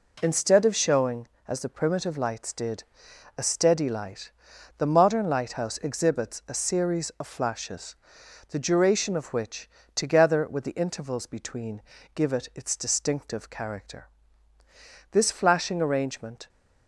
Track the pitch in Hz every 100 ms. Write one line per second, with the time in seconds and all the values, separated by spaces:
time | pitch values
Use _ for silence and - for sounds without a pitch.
0 | _ - 165 - - 196 220 202 - 139
1 | 127 120 117 _ - 131 131 - 156 180
2 | 180 147 120 113 - - 117 110 - _
3 | - - - - - - 165 165 139 110
4 | 101 98 - _ - - - _ 147 160
5 | 196 226 196 135 120 - 113 - 156 -
6 | 165 135 110 - - 135 - 180 175 170
7 | 156 _ - - 123 110 - 90 - -
8 | _ - - - _ 151 139 175 185 208
9 | - 175 - 120 110 - - _ _ -
10 | 139 160 160 156 151 139 - - 175 -
11 | 135 123 - 113 - 123 113 104 - -
12 | - - 151 131 - - - - 120 -
13 | - 143 - 110 - - 110 101 - -
14 | - _ _ _ _ _ _ - - -
15 | _ 196 220 - 185 175 - 175 156 135
16 | 135 - 113 120 - _ _ _